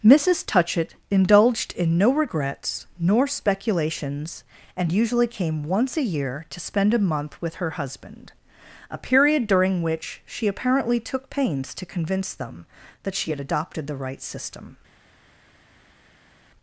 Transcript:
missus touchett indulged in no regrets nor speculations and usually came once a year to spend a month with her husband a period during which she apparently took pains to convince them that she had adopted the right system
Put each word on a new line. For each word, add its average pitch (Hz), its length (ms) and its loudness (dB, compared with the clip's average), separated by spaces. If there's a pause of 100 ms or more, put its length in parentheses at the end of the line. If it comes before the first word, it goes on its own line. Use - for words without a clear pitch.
missus 302 400 8
touchett - 520 0 (160)
indulged 208 600 4
in 165 220 0
no 196 160 4
regrets 170 760 -4 (120)
nor 208 280 2
speculations 160 1160 -4 (320)
and 175 160 -2
usually 233 360 2
came 156 400 -4
once 214 280 0
a 320 60 0
year 151 480 -4
to - 100 -14
spend 208 360 2
a 233 40 2
month 156 400 -2
with 165 160 -4
her 165 160 -4
husband - 640 -10 (560)
a - 80 -10
period 285 480 2
during 185 380 2
which 160 420 -4
she - 220 -4
apparently 240 520 0
took 262 300 -6
pains 170 460 -2
to - 100 -10
convince 180 480 -4
them 113 320 -10 (380)
that 196 100 -4
she - 160 -6
had 143 100 -4
adopted 151 460 -4
the 143 120 -6
right 135 260 -8
system - 540 -14 (1900)